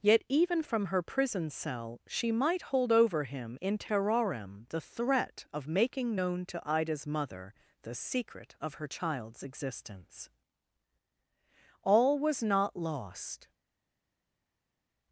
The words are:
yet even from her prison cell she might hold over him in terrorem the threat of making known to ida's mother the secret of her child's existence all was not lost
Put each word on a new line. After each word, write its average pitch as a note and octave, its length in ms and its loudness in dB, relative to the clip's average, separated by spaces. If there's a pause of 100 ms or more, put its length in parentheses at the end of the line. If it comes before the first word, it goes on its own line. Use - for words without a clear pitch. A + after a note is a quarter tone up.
yet G#3+ 260 4
even E4 360 2
from G#3 240 -2
her F3 160 0
prison F#3 480 -2
cell A#2+ 560 -6
she - 240 -2
might C#4+ 320 0
hold B3+ 280 2
over A3 320 6
him B2 380 -6
in G3 160 0
terrorem G3 920 -2
the E3 120 -2
threat - 720 -2
of C#3+ 140 -6
making A3+ 500 0
known F3+ 320 0
to - 180 -8
ida's D#3 420 0
mother C3 460 -4 (300)
the A#2+ 140 -8
secret - 640 -6
of D3 140 -4
her D#3 120 -6
child's C3+ 580 -4
existence - 880 -8 (1500)
all B3+ 380 6
was D4 240 0
not G3+ 320 2
lost C#3+ 720 -6 (1600)